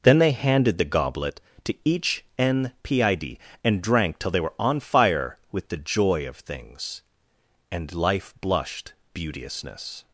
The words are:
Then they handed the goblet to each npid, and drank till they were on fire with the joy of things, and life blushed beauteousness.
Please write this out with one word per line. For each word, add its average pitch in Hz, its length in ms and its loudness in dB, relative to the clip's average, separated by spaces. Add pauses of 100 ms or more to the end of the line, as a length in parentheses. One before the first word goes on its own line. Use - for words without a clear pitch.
Then 139 160 8
they 160 120 6
handed 131 460 2
the 87 80 0
goblet 71 560 -2 (240)
to - 100 -4 (100)
each 165 400 -2 (120)
npid, 123 1000 0 (260)
and 104 200 2
drank 104 360 0
till 95 120 -4
they 87 80 2
were 78 180 -2
on 135 220 0
fire 87 580 2 (140)
with 95 160 -6
the 87 80 -4
joy 82 500 0
of 64 120 -12
things, - 640 -12 (680)
and 82 240 -6
life 90 460 -2
blushed - 540 -4 (200)
beauteousness. 69 1000 -10